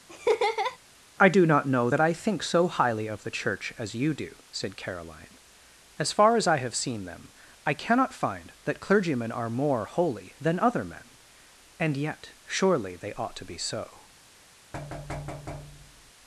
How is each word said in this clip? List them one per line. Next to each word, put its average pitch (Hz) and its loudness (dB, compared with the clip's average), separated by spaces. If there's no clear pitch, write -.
"I 190 10
do 180 8
not 147 4
know 123 4
that 143 2
I 160 4
think 175 -4
so 175 4
highly 110 0
of 107 -8
the 117 -8
church - -4
as 113 -8
you 143 0
do," - -10
said 98 -8
Caroline. 82 -12
"As 156 -2
far 220 6
as 214 2
I 160 4
have 123 -4
seen 110 -4
them, 82 -14
I 151 0
cannot 247 2
find 98 -6
that 143 -4
clergymen 151 2
are 117 -4
more 123 0
holy 120 -2
than 165 0
other 214 2
men; 85 -14
and 156 0
yet 143 -6
surely 123 0
they 101 -10
ought - -6
to - -12
be 87 -12
so." - -8